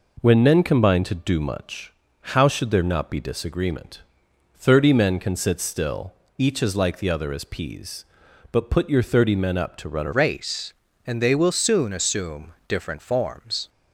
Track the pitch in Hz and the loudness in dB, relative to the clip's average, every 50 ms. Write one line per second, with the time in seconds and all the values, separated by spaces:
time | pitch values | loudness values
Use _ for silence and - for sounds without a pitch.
0 | _ _ _ - - 120 117 113 117 135 160 175 175 - 160 123 113 101 92 90 | _ _ _ 2 4 6 6 8 8 6 6 6 4 4 2 4 4 4 4 2
1 | 92 - 104 85 - - 90 80 76 67 - - - - - - - - _ _ | 0 -2 -4 -6 -2 0 0 0 0 -4 -6 -8 -12 -14 -16 -16 -16 -20 _ _
2 | _ _ _ _ _ - - 131 135 143 - - 135 113 104 95 85 90 90 78 | _ _ _ _ _ -2 2 2 2 2 2 -2 -4 0 0 2 2 2 0 -2
3 | 71 - - 76 - - - - - 85 73 87 92 90 80 - - - - - | -2 -4 -6 -8 -6 -8 -10 -8 -10 -8 -6 -2 -2 -2 -4 -4 -10 -16 -20 -20
4 | - _ _ _ _ _ _ _ _ _ _ _ - - 131 139 143 147 139 120 | -20 _ _ _ _ _ _ _ _ _ _ _ 4 6 6 6 6 6 4 6
5 | 104 95 92 90 - 104 90 - - 104 87 - - - - - 80 71 60 50 | 4 2 2 -2 -2 -4 -4 -2 -2 -2 -2 -2 -6 -8 -6 -4 -4 -4 -4 -8
6 | 53 - _ _ _ _ _ - 131 135 131 - 127 104 92 101 95 90 87 - | -10 -14 _ _ _ _ _ -2 -2 -2 0 -2 -4 -2 0 0 -2 -2 -2 -2
7 | 101 92 82 76 78 71 69 71 - _ - - 82 65 50 - - - - - | -4 -2 -2 -2 -4 -6 -6 -8 -10 _ -10 -10 -10 -10 -10 -14 -14 -16 -16 -16
8 | - _ _ _ _ _ _ _ _ - - 117 117 - - 175 - - 147 127 | -18 _ _ _ _ _ _ _ _ -2 -2 -2 -2 0 -2 -2 0 2 0 0
9 | 117 - - 120 120 107 104 95 95 92 90 90 85 - - - - 78 73 78 | 0 2 2 2 4 4 2 0 0 -2 -2 -2 -4 -6 -8 -14 -12 -8 -6 -6
10 | 76 73 71 131 156 135 69 - - - - - - - _ _ _ _ _ _ | -4 -2 0 0 0 0 -2 -6 -10 -10 -10 -10 -10 -14 _ _ _ _ _ _
11 | _ - 120 117 120 120 135 143 165 180 175 - - - 226 190 135 104 95 87 | _ -10 -6 -2 0 0 2 2 2 0 0 -2 0 0 0 0 0 -2 -4 -4
12 | - - - 104 92 82 76 76 78 82 - _ _ _ 104 90 - - 80 78 | -4 -4 -4 -4 -6 -6 -10 -12 -14 -18 -20 _ _ _ -6 -4 -4 -8 -12 -12
13 | - - 123 127 110 76 - - _ - - - - _ _ _ _ _ | -6 -4 -2 -2 -2 -4 -8 -14 _ -10 -8 -8 -8 _ _ _ _ _